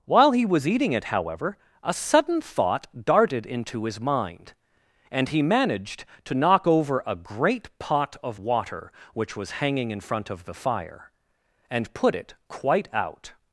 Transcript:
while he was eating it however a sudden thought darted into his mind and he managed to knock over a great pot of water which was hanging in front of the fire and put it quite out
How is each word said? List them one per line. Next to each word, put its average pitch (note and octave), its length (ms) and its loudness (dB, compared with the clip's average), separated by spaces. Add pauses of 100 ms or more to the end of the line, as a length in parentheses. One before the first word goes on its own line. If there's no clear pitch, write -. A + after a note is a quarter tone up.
while C4 260 8
he B3 140 2
was D#3+ 220 2
eating A#3 260 2
it A2 120 0
however F#2 520 -4 (260)
a F3 100 -2
sudden D#4+ 480 2
thought G#2+ 460 0 (180)
darted D3+ 400 4
into A#2 400 -4
his A2 140 -6
mind A#2 540 -4 (560)
and C3 200 0
he D3+ 120 0
managed D3+ 640 0 (200)
to - 80 -6
knock E3+ 320 4
over D#3 400 4
a G#2+ 100 -2
great A#2+ 540 -2 (100)
pot C#3+ 440 -2
of A2 160 -8
water G#2 540 -4 (220)
which A2 220 -4
was G2+ 180 -8
hanging C3+ 380 -2
in G#2 100 -6
front G#2+ 280 -6
of F2+ 160 -10
the F2 100 -12
fire F2+ 560 -6 (600)
and A#2 220 -4
put A3 220 0
it - 200 -10 (140)
quite E3 440 -2
out G2 400 -6 (200)